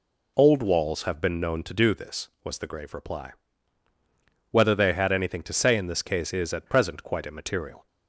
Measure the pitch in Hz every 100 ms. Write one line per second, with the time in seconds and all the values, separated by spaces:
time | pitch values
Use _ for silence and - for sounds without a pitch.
0 | _ _ _ - 147 143 104 85 76 78
1 | - 80 90 85 85 82 - 95 113 98
2 | - - - _ - - 80 78 73 73
3 | - 80 65 - _ _ _ _ _ _
4 | _ _ _ _ _ 113 107 101 98 85
5 | 95 95 92 87 - - 127 113 90 85
6 | - 92 78 95 85 82 _ 131 90 76
7 | - 85 73 76 - 95 71 65 _ _